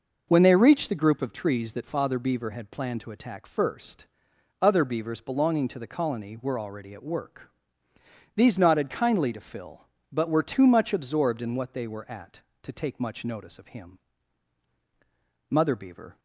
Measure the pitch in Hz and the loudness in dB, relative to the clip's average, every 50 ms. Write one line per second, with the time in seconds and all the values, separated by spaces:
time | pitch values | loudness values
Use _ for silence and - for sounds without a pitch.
0 | _ _ _ _ _ _ 175 170 180 185 180 185 226 285 294 - - - 202 143 | _ _ _ _ _ _ 6 8 8 8 8 8 8 8 6 6 2 -6 -4 0
1 | 156 156 151 - 139 117 - - - 170 131 117 113 110 - 123 - - - 147 | 2 2 2 2 -4 -8 -8 -4 -2 -2 0 0 -4 -6 -8 -10 -10 -6 -4 -2
2 | 139 131 131 123 120 131 131 113 120 110 101 117 107 _ - - 135 123 120 110 | -2 -2 -2 -2 -2 -2 -4 -2 -4 -8 -8 -10 -14 _ -10 -8 -8 -6 -6 -8
3 | - 120 107 _ - 123 104 95 _ - _ - 196 120 76 - - - - - | -8 -10 -16 _ -12 -14 -14 -14 _ -8 _ 0 0 0 -2 -6 -16 -18 -18 -20
4 | - _ _ _ _ _ _ _ _ _ _ _ 185 202 196 180 147 127 120 113 | -20 _ _ _ _ _ _ _ _ _ _ _ 2 4 4 4 0 2 -2 -4
5 | 107 113 117 - _ - 131 139 147 165 165 151 135 120 - 127 117 - - - | -4 -6 -10 -10 _ -6 -2 -2 0 0 0 -2 -2 -4 -6 -10 -14 -10 -6 -4
6 | 170 156 131 110 101 101 110 113 120 135 131 117 107 101 101 104 95 98 101 101 | -4 -4 -4 -6 -8 -12 -14 -8 -6 -6 -4 -4 -6 -8 -10 -12 -14 -14 -16 -14
7 | 117 147 170 143 90 - _ - - _ _ _ _ _ _ _ _ _ _ _ | -10 -6 -6 -6 -8 -10 _ -20 -20 _ _ _ _ _ _ _ _ _ _ _
8 | _ _ _ _ _ _ _ - 233 254 185 190 180 165 160 151 143 135 - - | _ _ _ _ _ _ _ 4 4 4 4 6 4 4 4 4 0 -4 -4 -2
9 | 233 240 233 190 147 123 104 104 - - - 104 90 82 73 - _ _ _ _ | 0 0 2 2 0 -2 -4 -8 -14 -14 -14 -14 -12 -14 -16 -20 _ _ _ _
10 | _ _ - 147 165 165 160 156 151 - - - 269 262 247 226 214 - - 185 | _ _ -4 -4 -2 2 0 0 0 0 2 4 6 6 6 6 4 2 -4 -4
11 | 143 123 151 156 143 123 117 113 120 117 120 127 127 123 _ 127 120 113 107 107 | -4 -2 0 2 2 2 0 -2 -4 -4 -4 -4 -6 -6 _ -8 -8 -8 -8 -12
12 | - - 120 101 87 _ - - _ _ _ _ - - 120 - - 143 - _ | -10 -12 -12 -14 -14 _ -20 -20 _ _ _ _ -16 -16 -10 -6 -8 -8 -4 _
13 | 127 113 107 - - 120 117 107 - 85 - - 95 - - 113 87 87 95 _ | -6 -6 -6 -8 -8 -8 -8 -8 -12 -16 -20 -20 -20 -16 -16 -16 -16 -16 -20 _
14 | _ _ _ _ _ _ _ _ _ _ _ _ _ _ _ _ _ _ _ _ | _ _ _ _ _ _ _ _ _ _ _ _ _ _ _ _ _ _ _ _
15 | _ _ _ _ _ _ _ _ _ _ 131 151 160 156 127 101 101 90 85 - | _ _ _ _ _ _ _ _ _ _ 0 0 2 0 -2 -4 -6 -16 -14 -16
16 | 82 80 - _ | -18 -18 -18 _